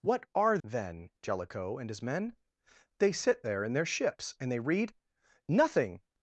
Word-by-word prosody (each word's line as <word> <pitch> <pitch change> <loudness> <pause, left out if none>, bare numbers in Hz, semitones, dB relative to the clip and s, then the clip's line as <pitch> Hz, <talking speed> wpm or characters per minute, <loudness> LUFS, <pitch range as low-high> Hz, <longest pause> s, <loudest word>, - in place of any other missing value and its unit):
What 240 +2 +2
are 215 +2 +5
then, 90 -7 -7
Jellicoe 95 +1 -5
and 115 -3 -8
his 105 - -8
men? 185 - -3 0.6
They 200 -1 +6
sit 225 +8 +2
there 100 -1 -1
in 115 - -3
their 155 +5 +2
ships - - -1
and 130 -2 -3
they 120 - -1
read 205 - +1 0.5
nothing! 315 +1 +4
130 Hz, 165 wpm, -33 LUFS, -, 0.6 s, They